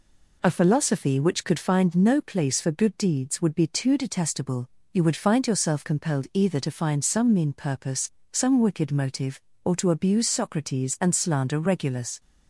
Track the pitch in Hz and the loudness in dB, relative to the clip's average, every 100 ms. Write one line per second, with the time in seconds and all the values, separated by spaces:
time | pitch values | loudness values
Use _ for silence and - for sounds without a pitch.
0 | _ - _ _ 185 - 175 254 - 170 | _ -20 _ _ 0 4 4 4 2 -2
1 | 147 135 151 - - 165 - 185 185 170 | 0 2 0 -2 -2 -2 2 2 2 4
2 | 202 285 - 190 143 - 170 151 220 - | 4 2 -2 -2 -2 0 -4 0 -2 0
3 | 196 143 131 - 165 156 160 - 254 277 | 0 0 -4 -2 -2 0 -2 0 0 0
4 | 262 - 165 - 139 127 123 - _ 196 | -2 -4 -4 -4 -4 -6 -6 -16 _ 2
5 | 165 151 202 240 254 190 - 147 - 147 | 2 2 2 2 2 0 0 -2 -2 -4
6 | 160 143 131 196 196 143 156 - 160 147 | -2 -4 -2 0 0 0 -4 -4 -2 0
7 | - 220 240 196 151 - 151 135 135 131 | 0 0 2 2 2 -2 -6 -4 -4 -6
8 | - - - - 254 269 226 - 151 143 | -8 -12 -8 -2 2 4 2 0 -2 0
9 | 135 - 135 139 _ _ 175 175 190 165 | -2 -4 -6 -6 _ _ -2 0 2 2
10 | 190 208 226 - 214 160 - 131 131 - | 2 2 0 -2 -4 -6 -4 -4 -4 0
11 | 180 - 180 143 131 147 170 180 143 123 | 0 0 0 0 0 -2 -2 -2 -2 -4
12 | 123 - _ _ | -8 -12 _ _